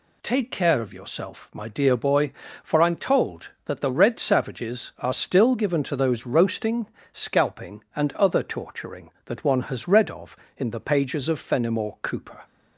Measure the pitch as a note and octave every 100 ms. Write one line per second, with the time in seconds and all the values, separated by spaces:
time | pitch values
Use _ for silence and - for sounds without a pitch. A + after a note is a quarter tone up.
0 | _ _ - C#4 - - F3 C3 G#2 F#2+
1 | F#2+ - F#2+ - - - G#2+ G#2+ C#3 A#2+
2 | C#3 C#3+ D3+ - - - - D#3+ E3+ E3+
3 | - C4+ A#2+ E2 - _ - C#3+ C#3 B2+
4 | G#3+ A#3 - E3 - G2+ A2+ B2 - -
5 | B2+ B2+ - F3+ A#3+ A3+ G3+ E3 C3+ C3
6 | C3 A#2 A#2+ C#3+ G3 - A3+ A#3 G#3+ _
7 | - - - F3+ B2+ - F#2 G#2 _ -
8 | D3 - F#3+ E3+ - - F2 - G2 F#2
9 | - _ - A#2 C#3+ C3 - B2+ - G3+
10 | D3+ E2+ F2 - - _ A#2+ A2 - D3
11 | C3+ D3+ C3 D#3+ - C3+ A#2 A2+ G#2+ -
12 | - - - - - _ _